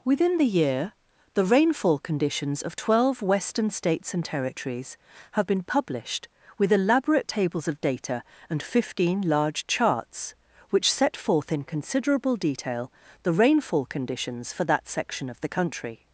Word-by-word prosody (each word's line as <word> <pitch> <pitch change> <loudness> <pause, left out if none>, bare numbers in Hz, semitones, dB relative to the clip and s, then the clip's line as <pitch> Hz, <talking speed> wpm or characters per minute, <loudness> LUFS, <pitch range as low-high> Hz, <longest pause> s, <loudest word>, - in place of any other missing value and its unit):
Within 340 +7 +3
the 275 -6 +4
year 155 0 +1 0.4
the 200 -2 +4
rainfall 245 - +4
conditions 145 -2 -2
of 170 - -7
twelve 245 +2 +2
Western 200 +3 +1
States 175 -2 -2
and 170 -2 -1
Territories 130 -3 -5 0.4
have 210 -1 +1
been 195 -2 0
published 285 - -3 0.3
with 200 0 +2
elaborate 250 +9 +4
tables 175 -6 -1
of 155 -2 -3
data 125 -4 -2 0.2
and 155 -3 -3
fifteen 195 -6 0
large 150 -4 +1
charts, - - 0 0.4
which 390 - +5
set 275 +1 +1
forth 155 -1 0
in 145 -3 -1
considerable 260 - 0
detail 130 -7 -3 0.3
the 175 -3 +2
rainfall 230 - +4
conditions 125 -3 -5
for - - -2
that - - +1
section 135 - -5
of 120 - -13
the 155 - -5
country. 120 - -4
175 Hz, 145 wpm, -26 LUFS, 145-235 Hz, 0.4 s, which